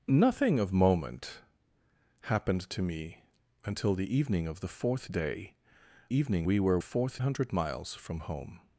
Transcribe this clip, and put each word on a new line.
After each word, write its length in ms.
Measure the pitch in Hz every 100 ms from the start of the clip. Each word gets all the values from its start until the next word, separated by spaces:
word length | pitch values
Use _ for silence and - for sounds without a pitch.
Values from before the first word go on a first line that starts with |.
| -
Nothing 500 | 135 247 - 269 139
of 160 | 98
moment 680 | 95 92 90 65 60 - - _ _ _ _ _ _ _ _
happened 460 | - 107 - 92 -
to 100 | -
me 400 | 92 80 80 - _ _ _ _
until 280 | - 101 107
the 200 | 95 98
evening 340 | 127 139 92 82
of 120 | 80
the 80 | 95
fourth 440 | - 123 127 -
day, 440 | 87 78 - 98 _ _ - - - _
evening 340 | 131 143 92
we 160 | 82 101
were 180 | 95 90
fourth 440 | - 120 131 -
hundred 320 | 131 135 135
miles 440 | 92 78 65 - -
from 240 | - 82
home. 420 | - 76 - 82 _